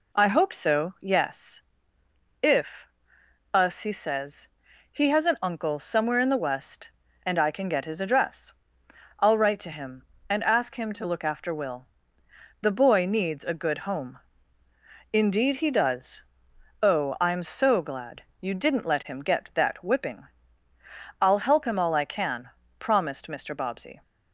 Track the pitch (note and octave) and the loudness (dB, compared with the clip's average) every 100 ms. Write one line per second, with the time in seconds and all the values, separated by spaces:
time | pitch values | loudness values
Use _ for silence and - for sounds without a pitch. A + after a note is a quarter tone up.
0 | _ - G#3 A#3 F#4+ - D#3+ D3 E3+ - | _ 2 4 4 2 2 2 2 0 -6
1 | G3 F#3 - - - - _ _ _ _ | 0 0 2 -4 -6 -8 _ _ _ _
2 | _ _ _ _ D4+ G#3 - - - _ | _ _ _ _ 2 2 0 -16 -20 _
3 | _ _ _ _ _ G3 F#3 - G#3+ G#3 | _ _ _ _ _ 2 2 0 -4 -4
4 | E3 C#3 C#3+ - - _ _ - _ - | -4 -4 -6 -8 -10 _ _ -20 _ 0
5 | C#4+ D4+ D#4 - F#3 E3+ D#3 D3 - A3 | 2 4 2 -2 -4 -4 -4 -2 0 0
6 | A3+ A#3+ C4 C4+ D3+ C3+ - - - _ | 2 0 2 0 0 -2 -6 -10 -14 _
7 | _ _ F#3 F3 D3+ - F#3+ D3 D#3+ D#3+ | _ _ -2 0 0 0 -2 -2 -4 -6
8 | F#3+ C4 - - - _ _ _ _ - | 0 2 2 -4 -16 _ _ _ _ -20
9 | - - G#3 A3 G#3+ G3+ F3 D#3 C3+ B2+ | -20 2 4 6 2 0 -8 -10 -12 -12
10 | _ _ - G#3 G3 A3+ A#3+ - A3 G#3 | _ _ -6 -2 2 2 0 -6 -6 -6
11 | F3 E3+ D#3 D3+ F3+ D3+ C#3 B2 _ _ | -4 -2 -2 -4 -6 -6 -6 -8 _ _
12 | _ _ _ - - _ G#3+ G3+ C4+ G3+ | _ _ _ -20 -20 _ -2 4 4 4
13 | F3+ G#3+ E3+ D3 - E3 E3 D3+ G3 F3+ | 2 0 -2 -4 -6 -2 -2 -2 -4 -6
14 | B2+ C3 _ _ _ _ _ _ _ - | -6 -12 _ _ _ _ _ _ _ -20
15 | _ G#3+ G#3 G3 C4 C4+ D#4 A#3+ C#3 B2+ | _ 0 2 2 0 0 0 2 2 0
16 | - - _ _ _ - - _ G#3 E3 | -6 -10 _ _ _ -20 -20 _ 2 4
17 | C#3+ - F3 F3+ E3+ - C4+ A3 D3+ C3 | 0 0 0 0 -2 2 4 4 0 -8
18 | A#2+ A#2+ _ _ F#3+ F#3+ C#4 C4+ E3 D3 | -10 -16 _ _ -6 0 0 0 0 -2
19 | - C3+ D3 E3+ - - C3+ - F3 F3+ | -2 -8 -2 -2 0 0 0 -2 -4 -2
20 | D3+ A#2 C#3+ _ _ _ _ _ - - | -2 -10 -20 _ _ _ _ _ -20 -20
21 | - - F#3+ G3+ A3 D4+ C4 G3+ E3+ D#3 | -20 0 4 4 4 2 2 0 2 0
22 | C#3+ - F3 A#2+ B2+ _ _ _ - G#3+ | -2 -4 -4 -4 -10 _ _ _ 2 2
23 | D#3 C3+ - C#3+ - C#3+ B2+ A#2 - - | 2 -8 -10 -10 -8 -6 -6 -6 -12 -14
24 | _ _ _ | _ _ _